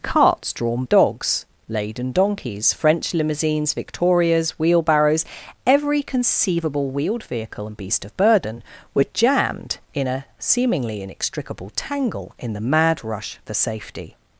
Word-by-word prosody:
Carts - - +3
drawn 120 +1 -2
dogs, 125 - +3 0.2
laden 110 +4 -4
donkeys, 180 - +1
French 160 +3 +1
limousines, 155 -1 0
victorias, 170 -2 +1
wheelbarrows, 160 -2 +3 0.4
every 290 +2 +4
conceivable 170 - +1
wheeled 175 - -2
vehicle 110 -3 -7
and 105 0 -12
beast 95 +1 -1
of 100 - -14
burden, 190 - +3 0.3
were 140 - +3
jammed 260 +4 +1 0.2
in 140 -3 -1
a 130 +1 -4
seemingly 135 - +1
inextricable 95 0 -6
tangle 275 -6 -3
in 120 -3 -6
the 105 - -7
mad 160 +7 +2
rush 110 -2 -7
for 110 - -10
safety. 110 0 -3
150 Hz, 125 wpm, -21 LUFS, 115-175 Hz, 0.4 s, every